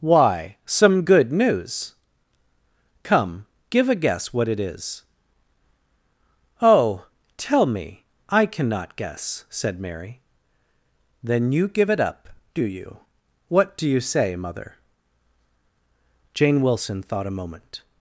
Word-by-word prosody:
"Why, 100 - +3
some 190 -3 +5
good 175 -7 +5
news. 230 +5 -1 1.1
Come, 90 +5 0 0.2
give 255 +2 +3
a 255 - +3
guess 155 -6 -2
what 120 -2 0
it 110 -2 -2
is." 95 -3 -7 1.6
"Oh, 165 - +5 0.3
tell - - +2
me! - - -7 0.2
I 215 +1 +4
cannot 125 - -4
guess," - - -7
said 90 - -5
Mary. 95 +7 -11 1.0
"Then 120 +1 0
you 170 +8 +2
give 210 +1 +1
it 215 - +2
up, - - -3 0.2
do - - -2
you? 95 -3 -9 0.4
What 195 +2 +2
do 155 -5 -3
you 130 -2 +2
say, 110 -7 0
mother?" 90 -1 -11 1.6
Jane 145 -1 +3
Wilson 115 -6 -1
thought 100 +1 -6
a 95 -1 -7
moment. 85 -3 -13
125 Hz, 120 wpm, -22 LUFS, -, 1.6 s, some